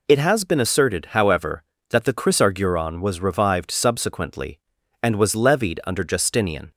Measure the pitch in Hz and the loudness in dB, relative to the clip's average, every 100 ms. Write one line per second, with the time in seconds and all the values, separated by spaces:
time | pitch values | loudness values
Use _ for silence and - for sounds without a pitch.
0 | - 139 160 220 190 160 113 - 135 90 | 4 4 4 0 0 0 2 2 2 0
1 | - 110 101 87 78 - _ _ _ 117 | -2 2 4 2 0 -8 _ _ _ 0
2 | 135 - 196 185 104 95 98 85 80 85 | 0 -2 -2 2 2 2 -2 0 -4 -4
3 | 101 85 95 90 101 90 85 - 123 117 | -4 -2 -2 2 2 0 -2 -2 0 0
4 | 107 - 123 - 69 76 _ _ _ _ | -6 -6 -8 -8 -10 -12 _ _ _ _
5 | 117 104 104 110 123 147 104 78 - 92 | -2 2 2 4 2 2 -2 -4 -6 -6
6 | 85 87 - 123 95 73 - | -4 -2 -2 -2 -2 -6 -12